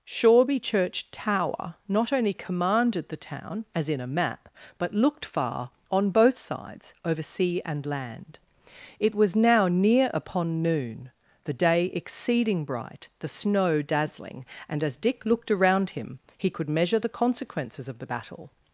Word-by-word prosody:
Shoreby 250 +3 +5
Church 190 -5 -1
tower 195 -4 -2
not 220 +5 +1
only 235 -7 +2
commanded 185 +2 0
the 155 - -7
town, 210 +11 -9
as 160 -3 -1
in 150 -4 -2
a 125 - -7
map, 165 +6 -2 0.3
but 175 +3 -3
looked 290 +8 +2
far, 125 0 -4 0.2
on 195 +1 +3
both 235 +6 +5
sides, - - -9
over 165 -2 -1
sea 180 +3 -1
and 150 -3 -5
land. 140 +1 -7 0.6
It 215 0 +1
was 210 -2 +3
now 225 -3 +6
near 215 +9 +4
upon 165 -3 -2
noon; 130 -6 -2 0.3
the 150 - -3
day 170 +5 +3
exceeding 215 +1 -1
bright, 130 -5 -7
the 160 - -7
snow 185 -2 +1
dazzling. 150 -3 -3 0.2
And 150 0 -3
as 150 -5 -1
Dick 235 - -2
looked 235 0 +1
around 190 -2 +4
him, 130 +1 -10 0.2
he 190 - +1
could 165 -3 -6
measure 170 +8 +3
the 230 0 -4
consequences 225 - -2
of 135 -4 -10
the - - -11
battle. - - -9
180 Hz, 155 wpm, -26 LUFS, 155-220 Hz, 0.6 s, now